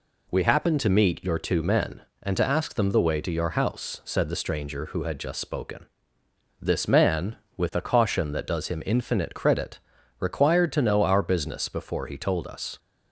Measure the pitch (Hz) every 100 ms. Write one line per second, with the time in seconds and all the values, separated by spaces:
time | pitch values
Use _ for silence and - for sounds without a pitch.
0 | _ _ _ 92 90 143 175 151 107 95
1 | 98 - 92 82 - 87 82 107 - -
2 | - _ 98 95 117 147 - - 98 107
3 | 85 78 85 80 82 - 131 - - -
4 | - - 78 80 - 78 73 71 78 87
5 | 80 73 71 - - 71 60 55 - _
6 | _ _ _ _ _ _ 90 82 - 135
7 | 131 80 95 - _ - 85 87 - 123
8 | 113 - 76 73 - 82 - 82 - 123
9 | - 110 76 - 147 117 67 - _ _
10 | _ _ 92 - 147 170 170 156 117 104
11 | 95 98 85 90 71 58 - 82 - 80
12 | 67 69 - 90 - - - - _ _
13 | _